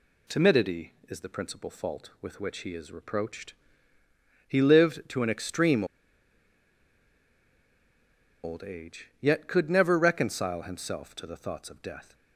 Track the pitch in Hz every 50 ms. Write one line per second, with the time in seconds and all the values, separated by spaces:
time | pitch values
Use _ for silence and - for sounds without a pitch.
0 | _ _ _ _ _ _ - - 165 202 170 127 101 98 85 85 82 - _ _
1 | - _ - - - 92 - - 92 - - - - 82 - - - 87 76 71
2 | - - _ _ - 92 - - 98 92 - - - 98 85 82 78 73 76 85
3 | _ - - 104 104 110 - - - - - _ _ _ _ _ _ _ _ _
4 | _ _ _ _ _ _ _ _ _ _ - 135 135 139 151 160 170 160 135 -
5 | - - - 131 120 113 107 - - - - - 170 165 143 107 98 90 _ _
6 | _ _ _ _ _ _ _ _ _ _ _ _ _ _ _ _ _ _ _ _
7 | _ _ _ _ _ _ _ _ _ _ _ _ _ _ _ _ _ _ _ _
8 | _ _ _ _ _ _ _ _ - 85 82 85 98 98 92 85 82 82 - -
9 | - _ _ _ - 139 156 - - - - 180 165 147 175 190 185 170 180 165
10 | 165 170 170 - 139 104 - - 104 90 87 85 80 87 92 82 - - 98 76
11 | 69 - - - - 82 82 - - 98 82 - - - 76 _ - 95 76 64
12 | - _ - _ _ _ _